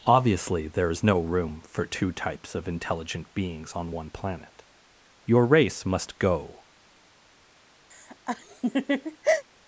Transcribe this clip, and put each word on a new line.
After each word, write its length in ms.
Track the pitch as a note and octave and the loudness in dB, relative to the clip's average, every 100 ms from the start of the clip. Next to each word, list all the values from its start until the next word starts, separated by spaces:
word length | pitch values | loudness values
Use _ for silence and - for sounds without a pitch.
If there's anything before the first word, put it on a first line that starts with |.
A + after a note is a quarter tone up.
| - | 6
Obviously, 600 | B2+ B2 F#2 - F2 D#2+ | 6 6 0 0 -4 -2
there 220 | G2 F2 | -2 0
is 140 | E2 | 2
no 160 | G#2+ F#2 | 2 2
room 420 | E2 F2+ D#2+ D#2 - | 2 -2 -2 -8 -10
for 180 | - | -6
two 260 | - - F#2+ | -6 -2 -2
types 440 | - - - - | -2 -6 -8 -8
of 120 | F2 E2+ | -8 -6
intelligent 640 | E2+ - E2 D#2+ E2+ D#2 | -6 -4 -6 -6 -10 -8
beings 380 | - F#2 D#2+ D#2 | -6 -4 -6 -10
on 200 | F2+ E2+ | -10 -8
one 200 | E2+ D#2+ | -8 -10
planet 540 | - G2 F2 - - _ _ _ _ _ _ | -8 -8 -8 -12 -20 _ _ _ _ _ _
your 200 | - A#2+ | 2 4
race 400 | A#2+ D#3 A#2+ - | 6 4 4 0
must 340 | F#2 F#2 - - | -2 -2 -2 0
go! 460 | G2 E2 - - - _ _ _ _ _ _ _ _ _ _ _ _ - - - - A#3 - - A#3+ C#4 C4+ C#4 D#4 D4+ - D#5 - _ | 2 2 -4 -18 -20 _ _ _ _ _ _ _ _ _ _ _ _ -20 -20 -14 -8 -8 -10 -6 -2 -2 -2 -4 -4 -4 0 0 -2 _